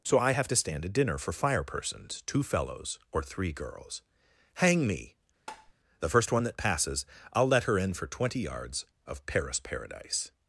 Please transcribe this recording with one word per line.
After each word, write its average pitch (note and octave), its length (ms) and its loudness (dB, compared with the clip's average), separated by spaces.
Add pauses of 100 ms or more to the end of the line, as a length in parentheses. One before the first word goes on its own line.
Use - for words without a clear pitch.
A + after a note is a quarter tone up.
So - 140 4
I B2 140 4
have C3+ 200 0
to B2 80 0
stand D#2 280 0
a F2+ 40 -4
dinner G#2 300 2
for - 140 -4
fire B2 320 0
persons, - 580 -8
two C#3 220 0
fellows - 560 -4 (120)
or D2 100 0
three F2+ 300 -4
girls. - 500 -10 (520)
Hang F3 320 4
me! C#2 300 -2 (840)
the D#2+ 80 0
first A#2 220 4
one A#2+ 120 4
that A#2 140 -4
passes D2+ 500 0 (260)
I'll B2+ 140 6
let C3 160 6
her G#2 160 2
in F#2 160 0
for - 120 -6
twenty B2 340 -2
yards B1 440 -6 (220)
of C2+ 200 -10
Paris - 320 0
Paradise!" - 720 -8 (180)